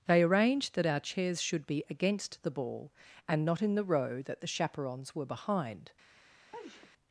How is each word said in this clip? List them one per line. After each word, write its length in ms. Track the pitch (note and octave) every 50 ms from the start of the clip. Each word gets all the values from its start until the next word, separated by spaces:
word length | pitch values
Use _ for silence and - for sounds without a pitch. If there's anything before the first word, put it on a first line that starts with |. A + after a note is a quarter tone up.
| _
They 160 | - F3 F3 E3+
arranged 500 | E3 F#3 G3+ A3 A#3+ C4+ C#4 - - -
that 140 | F#3 E3+
our 120 | E3 D3 C#3+
chairs 400 | - - - G3 F#3 F3+ F3 E3 -
should 240 | - - E3 C#3+
be 160 | - D3 D3 -
against 540 | - D#3 - F3+ F#3+ G#3 G3 - - - -
the 80 | - E3
ball, 420 | C3 C#3+ B2+ A#2 A2+ A2+ A#2 D3 _ _ - - - - _
and 180 | - D#3+ D3+ D#3
not 160 | E3 E3+ D#3+
in 140 | G#3+ G#3 G3+
the 100 | G#3 G#3
row 380 | F#3 E3 C#3+ B2+ B2 A#2+ C3 C#3
that 180 | - - _
the 60 | -
chaperons 680 | E3 - - E3+ D3 - D#3 C#3 C3 B2+ C3 C3+ - -
were 140 | D#3+ C#3
behind. 640 | C3 C3 - - - G3+ F#3 C#3+ A2+ G#2 - - - - _ - - - - - - - - - - - A#4 G4 C4 - - - - - _ _ _